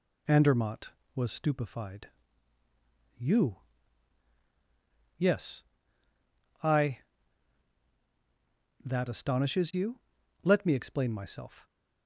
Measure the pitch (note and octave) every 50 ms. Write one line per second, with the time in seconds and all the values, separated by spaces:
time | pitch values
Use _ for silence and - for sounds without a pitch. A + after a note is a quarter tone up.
0 | _ _ _ _ _ - D3+ D3 D3+ D3 C3+ A#2+ A2+ G#2+ A2 - - - _ _
1 | _ _ _ C3 B2 A2+ - - - D3+ C3+ - A#2 - - A#2+ G#2+ F#2+ F#2+ G#2
2 | - - _ _ _ _ _ _ _ _ _ _ _ _ _ _ _ _ _ _
3 | _ _ _ - A#2+ C3+ G3+ A#3+ F#3 A#2 F#2+ - _ _ _ _ _ _ _ _
4 | _ _ _ _ _ _ _ _ _ _ _ _ _ _ _ _ _ _ _ _
5 | _ _ _ _ E3+ F#3 C#3 - - - - - _ _ _ _ _ _ _ _
6 | _ _ _ _ _ _ _ _ _ _ _ _ - D#3 D#3 D3+ D3 C#3+ B2 -
7 | _ _ _ _ _ _ _ _ _ _ _ _ _ _ _ _ _ _ _ _
8 | _ _ _ _ _ _ _ _ _ _ _ _ _ _ _ _ - B2+ C3 B2
9 | B2+ A#2+ A2+ - - D3+ B2+ B2+ C#3 C#3 - F#3+ F3 D#3 - F3+ F#3+ A3+ B3 -
10 | _ _ _ _ _ _ _ _ - E3+ G3+ G3+ - F3+ C#3+ B2 - - _ C#3+
11 | C3 A#2+ G#2+ G2 G2 - - - A#2+ A#2+ - - - _ _ _ _ _ _ _
12 | _